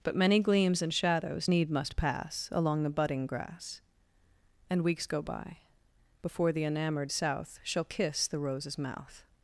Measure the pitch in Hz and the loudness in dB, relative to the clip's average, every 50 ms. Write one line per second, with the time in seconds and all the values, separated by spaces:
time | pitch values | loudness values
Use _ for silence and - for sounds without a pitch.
0 | _ 160 - 185 185 190 202 214 208 214 202 196 190 180 180 175 170 160 165 - | _ -2 2 4 6 6 6 6 6 6 4 6 6 4 4 2 0 -2 -2 0
1 | - 175 170 165 165 160 147 165 - - 175 170 165 156 156 139 - - - - | 2 2 2 2 0 -4 -6 -2 2 2 4 4 4 2 0 -2 -2 0 -2 0
2 | 160 143 - - - 160 - - - - - 170 165 156 151 151 151 147 147 156 | 2 2 0 0 -4 -6 -8 -10 -8 -2 0 2 2 2 2 2 0 0 0 0
3 | 151 147 143 131 131 131 131 120 - - 165 - - - - - _ _ _ _ | 0 0 0 -4 -4 -4 -4 -6 -6 -10 -12 -14 -14 -14 -14 -16 _ _ _ _
4 | _ _ _ _ _ _ _ _ _ _ _ _ _ _ 185 180 165 175 170 - | _ _ _ _ _ _ _ _ _ _ _ _ _ _ -2 2 2 2 0 0
5 | - - 160 147 147 - - - - - 170 - _ _ _ _ _ _ _ _ | -4 -4 -4 -4 -4 -4 -8 -8 -10 -12 -16 -18 _ _ _ _ _ _ _ _
6 | _ _ _ _ - 170 - - 170 165 156 156 156 151 151 151 160 160 156 143 | _ _ _ _ -10 -8 0 2 2 2 2 2 0 0 0 0 0 0 0 -2
7 | 143 139 - - 170 151 135 - 147 - - - - - - 175 165 _ - - | -2 -2 -2 -2 0 0 -2 -2 -6 -10 -14 -12 -8 -4 -2 -2 -2 _ -2 -2
8 | 196 151 143 - - - - 151 143 139 135 135 143 143 - - 143 131 - - | -2 -2 0 -2 -4 -2 -2 -2 -2 -2 -2 -4 -6 -8 -6 -6 -6 -6 -6 -10
9 | 135 - - - - _ _ _ | -12 -16 -20 -20 -20 _ _ _